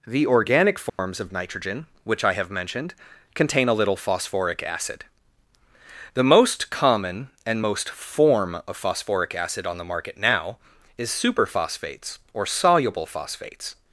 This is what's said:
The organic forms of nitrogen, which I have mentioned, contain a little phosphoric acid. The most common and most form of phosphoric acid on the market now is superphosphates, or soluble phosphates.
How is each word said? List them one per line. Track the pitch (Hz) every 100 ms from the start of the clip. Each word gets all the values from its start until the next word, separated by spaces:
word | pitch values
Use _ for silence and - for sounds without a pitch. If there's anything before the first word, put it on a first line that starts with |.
| -
The | 131
organic | 147 123 107 135 202 190
forms | - - 92 90
of | 95
nitrogen, | 95 90 98 95 113 160 _
which | 113 107
I | 104
have | 92 92
mentioned, | 95 90 120 170 - - - _
contain | - 151 139 123
a |
little | 110 101
phosphoric | 95 - 92 - 98 90 85
acid. | - 85 - - - _ _ _ _ _ _ _ - - -
The | -
most | 131 180 247 - -
common | - 139 110 92 92 131 _
and | - 113
most | 107 98 -
form | - - - 151 117 90 85
of | - 92
phosphoric | 95 90 - 98 87
acid | 85 85 - 90
on | 87
the |
market | 87 87 - -
now | 107 104 82 - _ _ _ -
is | 120
superphosphates, | - 240 254 101 98 80 - 80 - - - _
or | 110
soluble | 98 - 180 175 123 87 80
phosphates. | - 73 - - - - - _